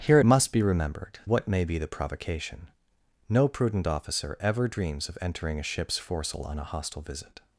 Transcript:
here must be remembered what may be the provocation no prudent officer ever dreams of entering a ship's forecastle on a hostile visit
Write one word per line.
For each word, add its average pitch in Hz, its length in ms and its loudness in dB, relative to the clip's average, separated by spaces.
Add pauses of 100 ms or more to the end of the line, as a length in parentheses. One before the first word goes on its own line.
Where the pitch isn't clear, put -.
here 151 220 8
must 131 260 6
be 117 100 2
remembered 85 640 0
what 113 240 0
may 92 160 2
be 82 140 -2
the 78 100 -4
provocation 78 760 -8 (640)
no 127 180 4
prudent 104 380 0
officer 76 560 -4
ever 113 260 0
dreams 80 400 -4
of 87 140 -12
entering 82 360 -4
a 73 40 -4
ship's - 340 -4
forecastle - 460 -6
on 78 160 -6
a 73 60 -6
hostile - 360 -8
visit 73 400 -14 (200)